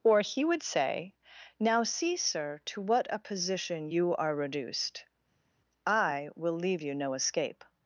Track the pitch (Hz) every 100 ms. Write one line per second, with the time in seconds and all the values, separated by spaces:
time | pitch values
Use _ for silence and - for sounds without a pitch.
0 | 226 214 202 - 311 339 - 160 135 -
1 | 180 _ - - - _ 220 226 233 -
2 | 330 349 - 165 147 147 - - 196 240
3 | - 208 - 196 175 185 - 165 151 170
4 | 175 - 156 147 143 143 120 - - -
5 | - _ _ _ _ _ _ _ 185 214
6 | 180 143 147 - 165 165 180 180 147 139
7 | 139 131 - 165 147 - - _